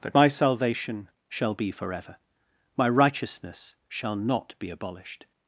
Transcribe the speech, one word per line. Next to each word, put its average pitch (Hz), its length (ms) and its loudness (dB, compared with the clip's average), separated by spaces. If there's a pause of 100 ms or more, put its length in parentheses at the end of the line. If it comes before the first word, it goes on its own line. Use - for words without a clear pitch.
But 110 160 0
my 143 140 8
salvation 120 800 0 (180)
shall 110 280 -2
be 101 160 -4
forever, 90 460 -10 (600)
my 123 120 4
righteousness - 840 0 (120)
shall 107 280 -6
not 113 420 -2
be 90 120 -8
abolished. 90 560 -12 (220)